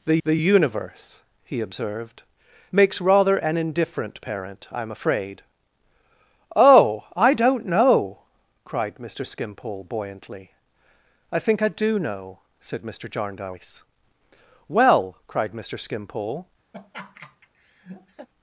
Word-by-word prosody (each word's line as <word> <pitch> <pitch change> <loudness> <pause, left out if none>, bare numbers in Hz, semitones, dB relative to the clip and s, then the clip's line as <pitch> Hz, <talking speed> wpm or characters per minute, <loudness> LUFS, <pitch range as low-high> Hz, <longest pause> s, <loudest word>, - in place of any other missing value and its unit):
"The 160 0 +3
the 155 0 +2
universe," 165 -3 0 0.2
he - - -5
observed, 115 +2 -8 0.5
"makes 200 0 +4
rather 195 +1 +5
an 155 -2 -1
indifferent 165 -8 -3
parent, 100 -2 -10
I 120 - -7
am 110 -1 -8
afraid." 100 -2 -4 1.1
"Oh! 240 - +8
I 240 +9 +5
don't 250 -2 +2
know!" 180 - +3 0.4
cried - - -5
Mister - - -9
Skimpole 100 -2 -9
buoyantly. 100 -2 -10 0.8
"I 165 - 0
think 215 +3 0
I 215 - +3
do 215 0 -1
know," 95 - -8 0.2
said - - -10
Mister - - -11
Jarndyce. 95 -3 -9 0.8
"Well!" 95 -1 +4
cried - - -4
Mister - - -9
Skimpole. 105 - -8
145 Hz, 105 wpm, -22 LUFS, -, 1.1 s, Oh